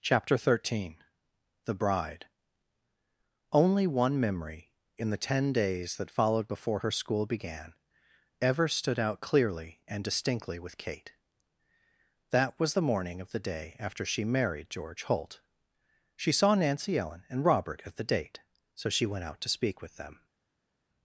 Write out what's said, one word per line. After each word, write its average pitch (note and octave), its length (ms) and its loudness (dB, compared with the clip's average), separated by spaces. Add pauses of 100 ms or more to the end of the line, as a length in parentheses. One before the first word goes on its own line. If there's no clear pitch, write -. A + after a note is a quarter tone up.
CHAPTER C3 320 4
thirteen A2 600 0 (680)
THE A2 100 -2
BRIDE F#2 500 0 (1300)
ONLY F#3 320 6
one C3+ 340 2
memory E2 540 -2 (240)
in A2 140 -2
the G2+ 60 -2
ten C#3 360 0
days F#2+ 440 0
that - 120 -4
followed A2 380 2
before G#2+ 320 -4
her G#2+ 140 -2
school G#2+ 340 -2
began E2+ 480 -6 (640)
ever C3 260 2
stood B2+ 320 -2
out A2 220 0
clearly F#2 680 2
and G#2 160 -6
distinctly G2+ 560 -2
with F2 200 -12
Kate. - 340 -10 (1160)
That B2+ 280 2
was D#3+ 180 0
the E3+ 140 2
morning F2+ 320 -2
of F#2 120 -12
the F#2 80 -4
day D#2+ 400 -6
after G2+ 260 -6
she - 180 -4
married A2 460 -2
George E2+ 320 -10
Holt. - 380 -2 (760)
She - 160 0
saw G3+ 220 6
Nancy E3 420 2
Ellen E2+ 320 -4
and C3 160 -4
Robert G2+ 400 2
at - 120 -12
the A#2 80 -6
date G2+ 360 -2 (360)
so - 140 -2
she - 180 2
went G2 160 -4
out D#2 180 -10
to - 80 -4
speak - 320 -2
with - 140 -14
them. D2 240 -14 (840)